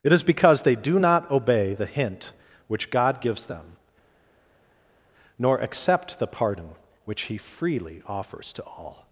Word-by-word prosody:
It 145 - +3
is 175 -3 +7
because 160 -4 +6
they - - +4
do 145 - +1
not 170 -2 +4
obey 115 -7 +2
the 105 +1 -4
hint 120 -9 -5 0.3
which 110 0 -4
God 130 +1 +2
gives 115 -4 -4
them, - - -14 1.6
nor 130 +1 +2
accept 180 0 -1
the - - -2
pardon 100 -8 -4 0.4
which 105 -1 -5
he 110 - -7
freely 115 - -6
offers 100 -1 -10
to - - -12
all. - - -17
125 Hz, 150 wpm, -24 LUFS, 105-165 Hz, 1.6 s, is